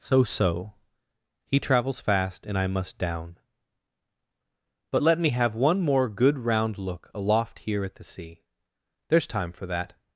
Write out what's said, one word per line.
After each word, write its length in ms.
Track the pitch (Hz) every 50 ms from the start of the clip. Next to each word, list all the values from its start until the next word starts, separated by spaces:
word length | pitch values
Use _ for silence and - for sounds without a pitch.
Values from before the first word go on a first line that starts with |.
| _
So, 200 | - 131 131 127
so; 500 | - - - 104 90 85 90 95 107 - _ _ _ _ _ _ _ _ _ _ _ _ _ _
he 140 | _ - 135
travels 400 | - - 139 123 123 131 135 -
fast, 480 | - - 101 95 92 92 - - -
and 100 | 107 101
I 80 | 95 95
must 320 | 95 95 95 92 - -
down. 400 | _ 92 85 85 82 82 85 85 _ _ _ _ _ _ _ _ _ _ _ _ _ _ _ _ _ _ _ _ _ _ _ _ _ _ _ _ _ _ _
But 140 | - 123 143
let 160 | 160 165 165
me 100 | 170 151
have 240 | 120 123 123 117 110
one 260 | 113 127 151 180 196
more 300 | 180 151 139 135 131 117
good 300 | 104 98 123 139 147 139
round 400 | 117 117 113 110 110 110 104 101
look 320 | 95 92 90 - - - -
aloft 460 | 107 98 101 107 113 113 - - -
here 260 | - 110 104 101 98
at 100 | 95 _
the 80 | - 101
sea; 400 | - - - 85 82 80 _ _ _ _ _ _ _ _ _ _ _ _ _ _ _
there's 180 | 160 165 -
time 240 | - - 107 90 87
for 160 | 85 - 98
that. 260 | 87 90 87 87 - - _ _ _ _